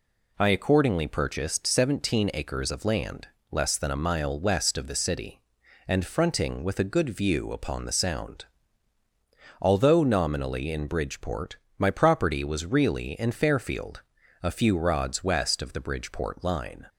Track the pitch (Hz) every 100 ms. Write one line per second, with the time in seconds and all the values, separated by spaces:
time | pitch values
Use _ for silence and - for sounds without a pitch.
0 | _ _ _ - 101 95 - 147 135 90
1 | 76 - 69 - 69 - - - 127 143
2 | - 117 101 73 - 65 - 71 104 110
3 | 55 - - _ _ 78 69 - 76 69
4 | 85 82 71 73 98 87 - - 69 69
5 | - 90 101 - _ _ _ - - 95
6 | 90 - 170 - 71 62 87 - 98 170
7 | 151 95 98 80 53 60 - 64 60 -
8 | 92 67 52 - - _ _ _ _ _
9 | _ _ _ _ - - 92 98 135 170
10 | 139 101 78 73 65 65 73 78 73 85
11 | 71 - - 55 78 - _ _ 98 -
12 | 160 160 85 73 71 76 85 135 131 65
13 | 62 - 117 - 151 139 - 64 - -
14 | _ _ _ _ 87 - 117 90 85 76
15 | 67 - 92 82 - - 69 - 69 65
16 | - - 55 - 90 85 52 50 -